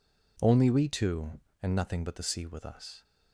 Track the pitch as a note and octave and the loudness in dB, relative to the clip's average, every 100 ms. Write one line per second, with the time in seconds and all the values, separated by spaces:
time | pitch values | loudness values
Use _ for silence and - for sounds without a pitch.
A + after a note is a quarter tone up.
0 | _ _ _ - A2 B2 B2+ B2+ D3 - | _ _ _ 0 4 6 6 4 0 0
1 | G2+ E2 D#2 D#2+ _ _ F#2+ F#2+ F2+ F2 | -2 -2 -6 -12 _ _ -2 -2 -2 -4
2 | E2+ - - - E2 D#2+ D2+ - - - | -6 -6 -8 -6 -8 -12 -14 -16 -20 -20
3 | _ _ _ | _ _ _